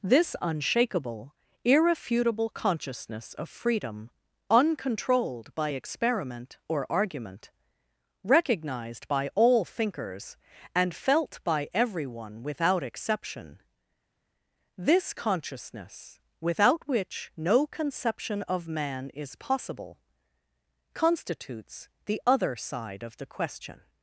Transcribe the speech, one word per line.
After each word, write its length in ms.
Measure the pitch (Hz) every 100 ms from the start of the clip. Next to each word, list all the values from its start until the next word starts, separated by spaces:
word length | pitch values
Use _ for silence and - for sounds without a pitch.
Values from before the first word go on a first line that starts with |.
This 320 | 185 269 349 -
unshakable, 920 | 170 156 135 233 240 175 131 113 127 _ _ _
irrefutable 880 | 240 285 339 339 - 233 240 214 226
consciousness 840 | - 214 165 - 123 - 110 -
of 120 | - 165
freedom, 600 | - 240 226 123 107 110 _ _ _ _
uncontrolled 1040 | 226 311 311 269 226 - 254 185 123 110
by 180 | - 151
experiment 880 | 135 - - 233 226 135 120 123 - -
or 180 | 160 -
argument, 640 | 170 208 147 107 92 - _ _ _ _ _ _ _
recognized 840 | 185 294 - 175 151 127 117 117 -
by 220 | 139 139
all 320 | - 240 247 180
thinkers 720 | - 220 - 107 95 - - _ - - 180
and 180 | 180
felt 460 | - - 302 311 -
by 240 | - 151 143
everyone 720 | 196 240 185 139 117 107 107
without 400 | 135 143 170 185
exception, 720 | 131 - - 214 - 131 80 73 _ _ _ _ _ _ _ _ _ _ _ -
this 360 | 180 359 -
consciousness 1080 | - 220 180 - 127 - 113 90 - - - _ _
without 480 | 165 165 208 320 -
which 460 | 247 185 - -
no 320 | - 160 247 294
conception 760 | - 302 - 240 - - 202
of 260 | - 180 165
man 420 | 156 147 131 131
is 220 | - 143
possible 640 | - - 262 - 127 87 85 _ _ _ _ _ _ _ _ _
constitutes 960 | - 330 339 - 160 - 113 - - - _
the 160 | - 214 -
other 280 | 262 170
side 480 | 120 - 131 110 98
of 140 | 113 -
the 100 | 135
question. 540 | - 160 - - - _ _